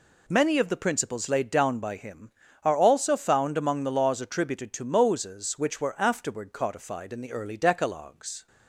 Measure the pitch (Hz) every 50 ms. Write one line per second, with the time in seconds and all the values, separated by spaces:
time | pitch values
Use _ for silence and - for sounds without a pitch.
0 | _ _ _ _ _ _ 175 233 294 320 311 285 220 170 180 - - 190 151 -
1 | 131 - 123 117 - - 139 139 135 113 - 151 143 135 123 113 104 107 104 95
2 | - 107 90 80 104 110 _ _ _ _ _ _ - 156 151 143 175 220 277 269
3 | - - 294 - - - 147 135 139 147 151 156 147 143 143 143 139 135 135 135
4 | 135 135 131 127 127 _ - - 170 139 - - 127 110 - - 127 123 156 214
5 | 247 233 180 131 - 95 95 101 101 - - - 147 147 - - 147 135 - -
6 | 190 233 233 - - 151 101 107 101 98 - - 135 107 - 87 - - 104 85
7 | 90 98 117 117 123 123 120 117 107 104 110 107 156 175 180 - 160 117 92 78
8 | 73 69 - _ - - - - _ _ _ _ _